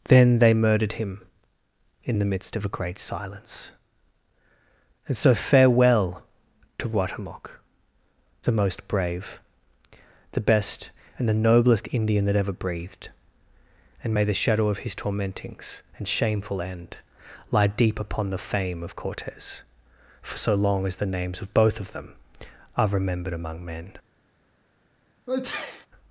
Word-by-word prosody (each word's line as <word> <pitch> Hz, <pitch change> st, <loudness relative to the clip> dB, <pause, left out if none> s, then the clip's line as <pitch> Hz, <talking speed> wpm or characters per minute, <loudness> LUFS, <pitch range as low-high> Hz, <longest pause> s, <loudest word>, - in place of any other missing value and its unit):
Then 125 Hz, -2 st, +8 dB
they 115 Hz, -1 st, +7 dB
murdered 110 Hz, -1 st, +2 dB
him 100 Hz, -3 st, -6 dB, 0.8 s
in 115 Hz, -4 st, -2 dB
the 100 Hz, -, +1 dB
midst 95 Hz, +1 st, -4 dB
of 110 Hz, -2 st, -4 dB
a 100 Hz, -, -5 dB
great 90 Hz, +1 st, -6 dB
silence. 100 Hz, -1 st, -3 dB, 1.4 s
And -, -, -1 dB
so -, -, +8 dB
farewell 125 Hz, -8 st, +5 dB, 0.6 s
to -, -, -3 dB
Guatemoc, 95 Hz, -5 st, -5 dB, 0.8 s
the -, -, +1 dB
most 100 Hz, -5 st, 0 dB
brave, 90 Hz, -3 st, -4 dB, 0.9 s
the -, -, -2 dB
best 105 Hz, -2 st, +3 dB, 0.3 s
and 120 Hz, -, -1 dB
the 110 Hz, -, +2 dB
noblest 115 Hz, 0 st, +4 dB
Indian 110 Hz, -4 st, 0 dB
that 100 Hz, 0 st, +1 dB
ever 100 Hz, -1 st, 0 dB
breathed, 90 Hz, 0 st, -8 dB, 0.9 s
and 110 Hz, -2 st, -2 dB
may 105 Hz, -1 st, +2 dB
the 105 Hz, -1 st, 0 dB
shadow 110 Hz, +2 st, +3 dB
of 105 Hz, -, -2 dB
his 95 Hz, -, -2 dB
tormentings 100 Hz, -2 st, -5 dB
and -, -, -9 dB
shameful 105 Hz, -3 st, 0 dB
end 90 Hz, -1 st, -9 dB, 0.5 s
lie 105 Hz, -1 st, +4 dB
deep 110 Hz, +2 st, +1 dB
upon 105 Hz, -1 st, -4 dB
the 95 Hz, -, -4 dB
fame 90 Hz, -4 st, -3 dB
of 85 Hz, -, -9 dB
Cortes -, -, -6 dB, 0.6 s
for -, -, -5 dB
so 105 Hz, -, +6 dB
long 100 Hz, -1 st, 0 dB
as 90 Hz, 0 st, -1 dB
the 105 Hz, -, -3 dB
names 90 Hz, +1 st, -4 dB
of 100 Hz, 0 st, -11 dB
both 110 Hz, 0 st, +4 dB
of 95 Hz, -, -10 dB
them -, -, -12 dB, 0.6 s
are 110 Hz, -, +3 dB
remembered 95 Hz, -2 st, -3 dB
among 85 Hz, +1 st, -9 dB
men! 85 Hz, +2 st, -11 dB
100 Hz, 135 wpm, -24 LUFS, 95-110 Hz, 1.4 s, Then